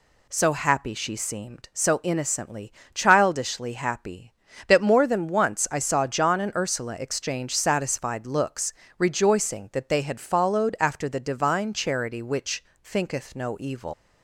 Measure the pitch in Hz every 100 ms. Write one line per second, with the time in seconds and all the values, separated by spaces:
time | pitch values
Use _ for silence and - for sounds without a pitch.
0 | _ _ _ - 165 147 - 139 123 107
1 | - 110 - 110 113 120 - - - 156
2 | 180 165 143 - 110 110 101 - - -
3 | 208 190 196 147 123 - 123 120 131 120
4 | - 90 113 _ _ - - 190 208 226
5 | 277 220 165 190 160 101 - 147 - 147
6 | 135 139 160 180 202 - 185 - 120 95
7 | 131 - - 127 127 - 165 147 135 -
8 | 120 113 117 143 135 - - - - _
9 | 180 - 196 214 - 107 98 131 - 151
10 | 143 120 - 175 185 208 220 - 151 -
11 | 143 131 131 127 143 175 214 202 - 131
12 | 117 117 117 135 - - _ _ - 202
13 | 180 139 - 131 123 113 135 127 82 -
14 | _ _